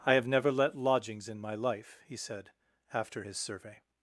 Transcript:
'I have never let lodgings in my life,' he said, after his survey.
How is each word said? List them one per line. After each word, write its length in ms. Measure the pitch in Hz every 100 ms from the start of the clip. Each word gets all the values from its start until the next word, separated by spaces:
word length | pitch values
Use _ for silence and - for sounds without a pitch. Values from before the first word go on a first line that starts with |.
'I 100 | -
have 140 | 131 120
never 240 | 135 143
let 240 | 131 143
lodgings 540 | 139 131 131 110 107 101
in 100 | 107
my 140 | 107
life,' 480 | 107 123 104 113 -
he 120 | _ 120
said, 340 | - 104 98 _ _ _ _
after 320 | 117 110 113
his 160 | 101 95
survey. 440 | - 98 107 104 _ _